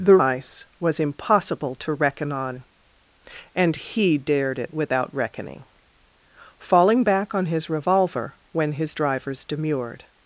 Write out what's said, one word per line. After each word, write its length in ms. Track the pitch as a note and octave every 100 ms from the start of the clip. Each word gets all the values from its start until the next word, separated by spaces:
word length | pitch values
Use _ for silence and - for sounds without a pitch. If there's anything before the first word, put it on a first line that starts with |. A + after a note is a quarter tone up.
The 140 | F#3 F#3+
ice 460 | C3 B2+ - - - _
was 180 | E3+ D#3
impossible 760 | D3 - - G#3 - D3+ C#3 C3
to 160 | -
reckon 400 | D3 C#3+ - D3
on, 320 | C#3 C3 B2+ - _ _ _ _ _ - - -
and 220 | - F3 D#3+
he 400 | - A3+ G3 D3
dared 420 | C#3 C#3+ C3+ B2+
it 140 | -
without 420 | D#3 D3 C3 -
reckoning, 500 | C#3 A#2 - G2+ - - _ _ _ _ _ _ - - _
falling 460 | - F3 F#3 A#3+
back 300 | G#3+ F#3+ G#3
on 100 | G3+
his 240 | F3+ E3 D#3+
revolver 680 | D#3 D#3+ F#3+ F#3 B2 A#2+ - _
when 200 | D#3+ D3+
his 220 | C#3+ D#3
drivers 520 | - D3 C3 - C3+
demurred. 600 | - C#3+ D#3 C#3 A#2 - - _